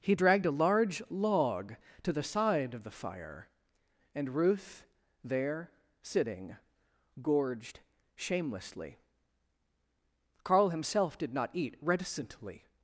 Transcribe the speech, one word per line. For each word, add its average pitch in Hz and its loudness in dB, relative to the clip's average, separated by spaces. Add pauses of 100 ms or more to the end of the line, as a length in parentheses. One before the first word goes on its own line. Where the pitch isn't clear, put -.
He 196 4
dragged 185 6
a 156 4
large 185 2
log 135 0 (260)
to 190 -2
the 147 -2
side 180 0
of 117 -12
the 107 -12
fire, 85 -10 (680)
and 135 -4
Ruth, 185 0 (380)
there 139 -4 (320)
sitting, 98 -4 (640)
gorged 131 0 (340)
shamelessly. 113 -6 (1500)
Carl 190 6
himself 165 0
did 127 -4
not 127 0
eat 156 -2
reticently. 147 -4 (200)